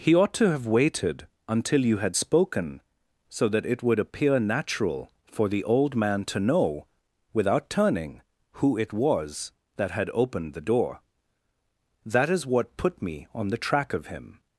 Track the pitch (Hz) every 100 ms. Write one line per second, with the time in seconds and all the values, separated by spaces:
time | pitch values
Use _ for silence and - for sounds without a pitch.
0 | - 170 202 - 214 147 113 113 151 -
1 | 87 69 - _ - 113 - 143 123 104
2 | 101 90 - 156 185 - 82 69 _ _
3 | _ _ _ - 113 107 82 123 120 110
4 | 98 - 143 135 104 113 - - 98 67
5 | 60 _ _ - 104 101 98 123 143 123
6 | 104 101 98 - 101 175 95 73 - _
7 | _ _ _ 110 98 131 - - 208 104
8 | 78 60 _ _ _ - 139 107 110 107
9 | 143 101 76 76 - _ _ - 95 95
10 | 90 - 127 95 80 73 78 120 73 -
11 | _ _ _ _ _ _ _ _ _ _
12 | 110 120 147 185 135 123 113 - 180 -
13 | 92 76 73 120 101 113 - 143 139 85
14 | - 78 57 - _